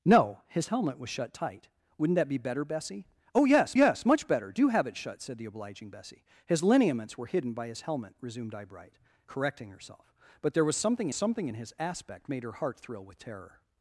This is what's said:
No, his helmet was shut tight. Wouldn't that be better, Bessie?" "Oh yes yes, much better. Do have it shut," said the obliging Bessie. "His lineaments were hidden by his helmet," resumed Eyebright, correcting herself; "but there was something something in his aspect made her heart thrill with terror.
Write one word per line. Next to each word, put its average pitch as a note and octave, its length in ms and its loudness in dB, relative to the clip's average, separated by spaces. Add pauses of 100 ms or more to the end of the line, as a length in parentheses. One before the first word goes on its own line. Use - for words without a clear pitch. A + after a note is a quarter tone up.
No, D3+ 440 6
his - 220 -4
helmet G3+ 280 -2
was B2+ 120 -12
shut A#2+ 240 -8
tight. G#2 360 -10 (280)
Wouldn't D#3+ 180 2
that D#3 140 2
be C#3 100 -2
better, B2+ 260 -4
Bessie?" D#3 400 -10 (300)
"Oh C#4 100 8
yes C4+ 320 6
yes, B3+ 340 4
much D4 220 4
better. G#2+ 240 0
Do C4+ 160 4
have G#3 180 2
it A2+ 100 -8
shut," - 260 -12
said A#2+ 180 -10
the A2+ 60 -8
obliging G#2 440 -12
Bessie. - 340 -20 (220)
"His E3 160 0
lineaments F3 560 2
were A#2+ 80 -8
hidden B2+ 280 -2
by A#2 120 -6
his A2+ 160 -12
helmet," B2 380 -6
resumed A#2 340 -10
Eyebright, F#2 460 -16 (260)
correcting C3+ 460 -4
herself; - 420 -20 (260)
"but D3+ 140 0
there D#3+ 100 6
was D3+ 120 2
something G#3+ 360 0
something G#3+ 360 -2
in A2+ 60 -4
his A2+ 260 -10
aspect D#3 480 -8
made B2+ 160 -6
her A2+ 80 -8
heart B2+ 260 -6
thrill G2+ 280 -14
with F#2+ 120 -20
terror. F#2+ 440 -16 (180)